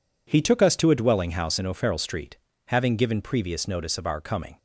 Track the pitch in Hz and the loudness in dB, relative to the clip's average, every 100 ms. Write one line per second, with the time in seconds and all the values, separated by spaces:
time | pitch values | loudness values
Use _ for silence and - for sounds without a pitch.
0 | _ _ _ 151 147 240 190 - 160 135 | _ _ _ 0 4 4 4 4 4 4
1 | 117 104 87 87 80 - 92 92 120 80 | 4 2 0 -4 -4 -2 -4 -2 -2 -2
2 | - 87 71 - _ _ _ 123 123 110 | -4 -8 -10 -20 _ _ _ 0 2 0
3 | 120 110 - 127 90 82 - 87 82 - | 0 0 -2 -4 -2 -6 -4 -6 -4 -6
4 | 85 76 - 101 73 - | -6 -6 -6 -6 -6 -14